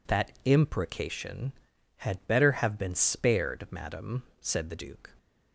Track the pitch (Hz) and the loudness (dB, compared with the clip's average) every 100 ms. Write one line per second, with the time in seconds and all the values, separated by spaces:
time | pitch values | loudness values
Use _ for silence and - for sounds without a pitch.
0 | - 101 104 - 127 143 156 - 85 - | 0 0 0 -2 4 6 6 0 -4 -4
1 | 73 - - 95 131 - _ _ _ _ | -6 -6 -8 -6 -8 -8 _ _ _ _
2 | - 98 - 120 143 131 113 104 95 90 | -6 -6 0 4 4 4 -2 -2 -4 0
3 | - - 123 107 71 64 - 90 76 85 | -2 2 2 2 0 -6 -10 -10 -10 -10
4 | 104 123 - _ - 87 80 - 71 71 | -6 -8 -8 _ -4 -4 -4 -10 -12 -14
5 | - - _ _ _ | -20 -20 _ _ _